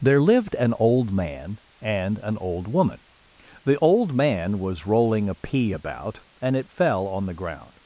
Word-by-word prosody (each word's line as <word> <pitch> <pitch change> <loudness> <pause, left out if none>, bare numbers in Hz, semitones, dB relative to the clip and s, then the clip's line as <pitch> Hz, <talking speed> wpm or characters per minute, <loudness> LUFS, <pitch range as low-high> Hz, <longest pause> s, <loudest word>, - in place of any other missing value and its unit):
"There 135 +2 +6
lived 215 - +4
an 120 -1 +2
old 115 0 +4
man 90 +1 -5 0.2
and 105 -1 -2
an 105 +1 -3
old 90 -1 -5
woman; - - +1 0.6
the 140 +1 +4
old 175 - +4
man 105 - +1
was 95 -2 -6
rolling 110 -1 +3
a 95 - -5
pea 120 -7 -1
about, - - -8 0.2
and 130 +1 +1
it 130 -1 -4
fell 130 - +1
on 95 0 -4
the 90 - -7
ground. - - -9
110 Hz, 175 wpm, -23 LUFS, 95-135 Hz, 0.6 s, There